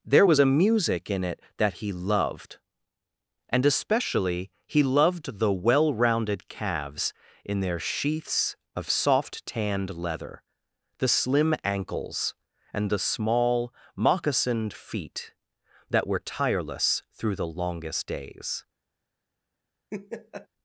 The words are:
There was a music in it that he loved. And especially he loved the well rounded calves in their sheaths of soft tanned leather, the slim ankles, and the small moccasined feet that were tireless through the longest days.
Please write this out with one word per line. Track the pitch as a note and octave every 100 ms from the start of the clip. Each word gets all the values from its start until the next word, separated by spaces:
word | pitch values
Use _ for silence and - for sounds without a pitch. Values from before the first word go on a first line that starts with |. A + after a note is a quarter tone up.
There | - C#3+
was | F#3+ C#3+
a | C3+
music | C#3 G3+ A3+ C3+ F2+ -
in | G2
it | F2+ - _ -
that | G#2+
he | - G#2
loved. | F2+ F#2 G#2 D2 - - - _ _ _ _ _ _ _ _ _
And | B2+
especially | C3+ - - A3+ - A2 F#2 F2 F#2+ _ _
he | D3
loved | C#3 C3+ E3 F3+ - G2+
the | G#2+
well | F#2+ G2+ C3+ D#3+
rounded | A2 A#2 A#2 G#2 G2+ _
calves | - G#2 E2 C#2+ D2 - _ _ _
in | - G2+
their | F#2 E2+
sheaths | - - D3 D#3 - - - - _
of | - E2+
soft | - D3 C3+ - - -
tanned | A#2 G#2 G2 F#2+
leather, | E2+ F2 D#2+ D2+ - _ _ _ _ _ _
the | C3
slim | - B2+ C#3 D#3 D#3
ankles, | G2+ G2+ F#2 E2 A#1 - - - _ _ _
and | - G#2
the | G2+
small | - - A2 A#2+ A#2+ B2 A#2+ _ - -
moccasined | A#2+ F3 D3+ C3 C3 A#2 A2
feet | - - - D#2 - - _ _ _ _ _ _
that | A2+ F#2+
were | F#2+
tireless | - - C#3 F#2+ D2+ C#2 - - _
through | - A2 F#2
the | E2+
longest | E2 F2+ E2+ D#2 - -
days. | D2+ C2+ - - - _ _ _ _ _ _ _ _ _ _ _ _ _ F#3 - G3 - G3+ - _